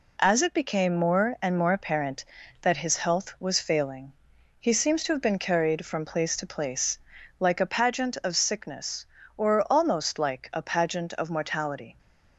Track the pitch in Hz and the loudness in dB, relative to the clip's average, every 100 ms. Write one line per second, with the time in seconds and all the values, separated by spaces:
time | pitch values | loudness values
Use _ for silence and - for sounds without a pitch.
0 | _ - 180 233 349 339 277 202 180 175 | _ 2 4 4 2 0 0 0 2 2
1 | 170 185 220 254 185 175 170 196 - 151 | 2 4 2 0 -2 2 2 2 0 -2
2 | 139 135 - - - - 180 156 160 - | -2 -6 -14 -20 -20 -2 0 0 0 0
3 | 175 175 - - 185 185 - 156 139 131 | 2 0 -2 -6 -2 -2 0 0 0 -6
4 | 135 - - - _ _ 240 226 302 320 | -14 -20 -20 -20 _ _ 0 2 2 0
5 | - 294 233 196 - 170 160 160 175 160 | 0 0 0 0 0 2 2 0 -2 -6
6 | 156 170 165 - 190 - 143 127 - - | -4 -2 -2 -2 -6 -6 -4 -2 -4 -4
7 | - - - _ 185 180 - - 240 247 | -12 -20 -20 _ 0 2 0 2 2 2
8 | 254 - 185 165 - 214 - 135 - - | -4 -4 -2 0 0 -2 -8 -10 -10 -10
9 | - - - - 214 214 - 294 339 175 | -14 -20 -20 -2 2 2 4 4 4 0
10 | - - 147 131 - 165 - 170 170 180 | -2 -2 -2 -2 -6 -8 -2 0 2 0
11 | 170 - 165 156 151 156 151 139 113 - | -6 -4 -4 -2 -2 -4 -4 -6 -12 -20
12 | _ _ _ | _ _ _